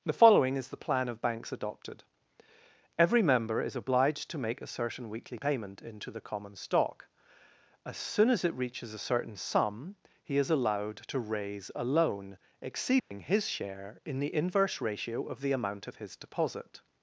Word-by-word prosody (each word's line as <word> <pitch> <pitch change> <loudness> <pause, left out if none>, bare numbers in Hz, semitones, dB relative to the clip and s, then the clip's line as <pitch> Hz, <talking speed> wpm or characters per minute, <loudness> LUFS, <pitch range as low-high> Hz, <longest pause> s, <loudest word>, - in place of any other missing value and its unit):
The - - 0
following 140 - +8
is 130 -2 -5
the - - -11
plan 130 -1 +1
of 120 -2 -6
banks 115 -2 -2
adopted: - - -7 0.9
"Every 200 +9 +6
member 120 - +3
is - - -4
obliged 130 +3 +2
to 160 - -5
make 115 -1 -2
a - - -10
certain 120 -1 -5
weekly 120 +2 -8
payment 115 -7 -3
into 105 -3 -10
the 115 - -9
common 100 -1 -8
stock. - - 0 0.8
As - - -8
soon 215 +3 +3
as 245 -7 +3
it 170 - +1
reaches 125 -3 -5
a 110 - -7
certain 120 -3 -1
sum 115 - -1 0.3
he 140 - -2
is 140 -1 +3
allowed 105 -8 0
to 135 - -1
raise 100 -4 -5
a - - -3
loan 120 - +1 0.2
exceeding 255 - 0
his 205 - +1
share 100 +1 -6
in 140 -3 -4
the 145 - -2
inverse 185 +5 +2
ratio 115 +2 -3
of - - -8
the 140 0 0
amount 100 -6 -2
of - - -12
his - - -10
deposit. - - -4
120 Hz, 175 wpm, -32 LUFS, 105-145 Hz, 0.9 s, following